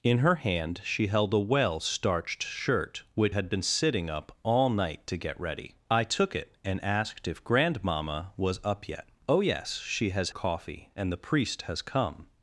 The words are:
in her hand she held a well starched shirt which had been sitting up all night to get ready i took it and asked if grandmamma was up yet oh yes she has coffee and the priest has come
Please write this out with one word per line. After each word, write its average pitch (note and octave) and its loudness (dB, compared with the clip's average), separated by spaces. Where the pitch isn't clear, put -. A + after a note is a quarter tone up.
in A#2+ 6
her E3 6
hand F2 0
she - 0
held G#2 4
a G#2+ 6
well G#2 2
starched - -2
shirt - -2
which G#2 2
had G2 -2
been F#2+ 0
sitting G#2+ 0
up D2+ -6
all B2 2
night G2+ -2
to F2+ -4
get D#2+ -6
ready - -8
i A2+ 4
took F#3+ 0
it - -6
and F#2+ -2
asked G#2 -2
if E2 -6
grandmamma F#2 0
was F#2+ 0
up G2+ -2
yet D2+ -10
oh E3+ 4
yes - -2
she - -2
has F#2 0
coffee E2 -4
and F#2+ -2
the E2+ -2
priest - -2
has E2+ -6
come - -4